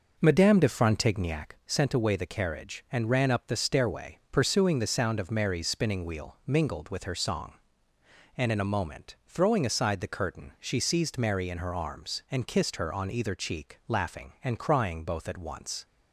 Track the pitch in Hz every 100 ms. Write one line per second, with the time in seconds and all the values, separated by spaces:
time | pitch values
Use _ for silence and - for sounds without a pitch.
0 | _ _ 160 143 196 202 143 - 113 107
1 | 117 98 85 78 73 - - - 139 131
2 | 110 95 92 - 90 76 - - _ 120
3 | 113 131 135 120 - 123 - 139 120 71
4 | 67 - _ - 127 202 185 143 104 -
5 | 113 107 92 113 104 87 82 - 113 95
6 | 85 78 69 - - 147 147 80 80 95
7 | 92 87 - 78 - - _ _ _ _
8 | _ - - - 123 107 98 104 85 -
9 | - - _ - 190 226 123 - 113 101
10 | 98 - 92 - - - - 127 - 170
11 | 160 - 113 95 90 87 90 87 78 69
12 | - - _ 131 113 202 - - 82 95
13 | 95 117 107 92 - 82 - - - 110
14 | 87 - 65 _ 135 113 - 143 101 82
15 | 80 82 - 90 80 69 - - - _
16 | _